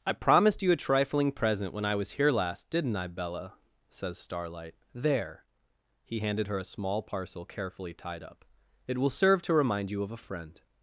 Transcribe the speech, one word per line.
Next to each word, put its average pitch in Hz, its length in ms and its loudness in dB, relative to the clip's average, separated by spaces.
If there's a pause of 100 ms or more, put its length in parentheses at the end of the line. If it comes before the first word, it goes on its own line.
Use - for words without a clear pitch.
'I 147 80 0
promised 185 500 4
you 180 80 4
a 170 40 6
trifling 139 560 2
present 101 420 0
when 104 120 -2
I 104 100 0
was 101 160 0
here 143 200 4
last, 92 380 0
didn't 151 260 0
I, 90 120 -2
Bella?' 87 460 -6 (360)
says 90 280 -6
Starlight. 85 560 -6 (200)
'There.' 120 520 0 (580)
He 113 180 -4
handed 104 280 0
her 101 100 -2
a 92 80 -2
small 101 380 -4
parcel 92 420 -6
carefully 92 480 -8
tied 85 300 -8
up. - 220 -18 (420)
'It 127 100 -2
will 131 120 2
serve 190 340 4
to 175 100 0
remind 104 380 2
you 101 100 -2
of 101 100 -4
a 117 60 -10
friend.' 82 440 -12 (220)